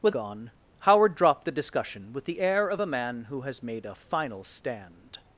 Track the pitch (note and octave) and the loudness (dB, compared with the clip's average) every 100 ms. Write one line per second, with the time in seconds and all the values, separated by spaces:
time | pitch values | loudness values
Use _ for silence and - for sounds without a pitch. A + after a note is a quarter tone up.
0 | A3 C3+ G#2 G#2+ A#2 _ _ _ - G#3 | 2 0 -8 -10 -14 _ _ _ 6 8
1 | G#3+ D#3+ E3+ C#3 - C#3+ C#3+ C3+ - G#2 | 6 6 4 4 -2 -2 -2 -2 -4 -10
2 | G2 C3 D3+ E3+ F#3 G3 G3+ G3 G3 C3 | -10 -8 -8 -2 0 2 0 -2 -2 -2
3 | A#2+ B2 A#2 C#3 C3+ B2+ A#2+ A2+ G#2 F#2+ | -2 -6 -8 -8 -6 -6 -6 -8 -10 -14
4 | - E3 C#3+ G2 - - C#3 A2+ F#2 F2 | -4 -4 -4 -6 -4 -4 -4 -8 -12 -20
5 | F#2+ - _ | -20 -20 _